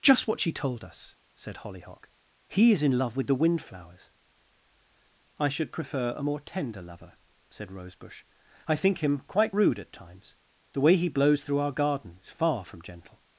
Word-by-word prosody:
"Just 270 -4 +6
what 220 - -1
she 165 - +1
told 130 -6 -4
us," 80 -3 -15 0.2
said - - -11
Hollyhock. - - -14 0.4
"He 230 +4 +6
is 185 -9 +3
in 135 -4 +3
love 125 -1 -2
with 135 - -1
the 135 -1 +2
Windflowers." 95 - -3 1.3
"I 145 -1 +2
should 150 +3 -3
prefer 130 -6 -3
a - - -9
more 145 0 -2
tender 130 - -7
lover," 85 -1 -16 0.4
said - - -11
Rosebush. 90 -1 -15 0.4
"I 155 - +2
think 190 +5 +1
him 145 -3 0
quite 215 0 +1
rude 195 - +3
at 95 - -13
times. 90 +2 -19 0.4
The 135 - -3
way 165 +6 +7
he 175 0 0
blows 145 0 +3
through 145 -1 -1
our 145 0 0
garden 140 - -2
is - - -15
far 155 - -1
from 85 - -16
gentle." 85 -1 -17
140 Hz, 185 wpm, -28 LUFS, 100-160 Hz, 1.3 s, way